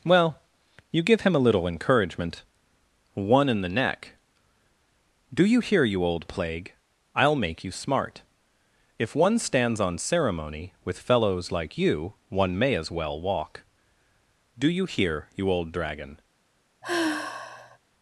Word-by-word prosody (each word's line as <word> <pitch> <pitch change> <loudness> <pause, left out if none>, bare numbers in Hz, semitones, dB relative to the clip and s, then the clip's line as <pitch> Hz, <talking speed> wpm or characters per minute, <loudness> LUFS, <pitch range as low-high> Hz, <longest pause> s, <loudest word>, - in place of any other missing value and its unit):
"Well, 170 -4 +5 0.5
you 165 +1 +1
give 225 +4 +5
him 195 -4 +4
a 135 -3 +4
little 105 -6 +4
encouragement... 85 0 0 0.7
one 115 +8 +4
in 115 -6 +1
the 90 - -3
neck!" - - -2 1.2
"Do 165 - +4
you 240 +4 +5
hear, 205 -5 +3
you 100 -7 +1
old 85 -3 -2
plague? 85 +1 -6 0.4
I'll 145 +2 +5
make 80 - -3
you 95 - -7
smart. - - -3 0.7
If 115 +1 -4
one 185 +10 +5
stands 120 - +1
on 90 -5 -1
ceremony 85 - -2
with 90 - -6
fellows 100 -8 +1
like 85 -4 -5
you 85 +7 0 0.2
one 95 -1 0
may 135 +6 +3
as 80 -1 -4
well 75 -3 -5
walk. 95 +3 -5 0.9
Do 140 +5 +3
you 185 +3 -1
hear, 85 - -2
you 95 -1 -1
old 85 -3 -2
dragon? 75 -3 -7
95 Hz, 135 wpm, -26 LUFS, 85-140 Hz, 1.2 s, Well